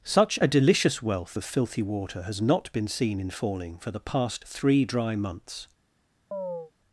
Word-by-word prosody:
Such 210 +2 +4
a 170 - +6
delicious 140 -1 +5
wealth 95 -3 -3
of 110 - -5
filthy 120 +1 -2
water 100 -3 -5
has 105 0 -6
not 110 - +2
been 110 -2 -2
seen 105 -1 -1
in 95 -1 -5
Falling 90 -3 -5
for - - -8
the 105 - -9
past 125 -5 -3
three 140 -1 +3
dry 115 -3 -1
months. 100 -4 -7
110 Hz, 165 wpm, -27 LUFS, 95-135 Hz, -, a